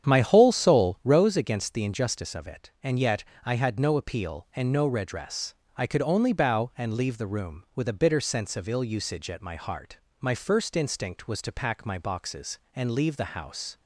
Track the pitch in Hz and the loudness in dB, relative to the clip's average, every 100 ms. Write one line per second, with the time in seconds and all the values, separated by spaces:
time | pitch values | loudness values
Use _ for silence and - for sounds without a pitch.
0 | 139 131 117 202 247 - - 135 92 - | 6 4 8 8 8 6 6 6 6 0
1 | 120 151 214 185 120 107 - 120 104 101 | 4 6 6 2 -2 -4 -4 -4 -4 -2
2 | 123 - - 85 80 80 - _ 135 127 | -4 -4 -8 -10 -12 -16 -20 _ -4 0
3 | 127 104 - - - 123 131 107 147 147 | 2 0 -4 -12 -4 0 0 2 2 2
4 | - 120 87 76 - - 127 139 147 120 | 0 -4 -4 -6 -10 -4 0 2 2 0
5 | 95 85 - - - _ _ - 127 143 | -4 -8 -8 -8 -8 _ _ -6 -2 0
6 | 139 190 254 185 139 110 120 - 117 110 | 2 2 2 2 2 2 -2 -4 -4 0
7 | 131 113 104 104 90 80 _ - 123 101 | -2 -2 -4 -4 -6 -10 _ -4 -4 2
8 | 160 151 - 120 101 - 95 123 120 107 | 2 2 0 -4 -4 -8 -4 -4 -2 -4
9 | - 85 - 85 90 85 - 80 - - | -4 -8 -10 -10 -10 -10 -8 -8 -10 -20
10 | _ _ 127 123 - 214 - 175 143 - | _ _ -4 -4 0 0 0 -4 -4 -4
11 | 95 87 - 107 - - 123 110 110 92 | -6 -8 -8 -6 -6 -4 -4 -4 -6 -6
12 | 101 90 - - - - _ 131 123 117 | -4 -6 -6 -12 -12 -14 _ -6 -4 0
13 | 156 143 90 90 71 - - - | -2 -2 -8 -8 -12 -12 -12 -12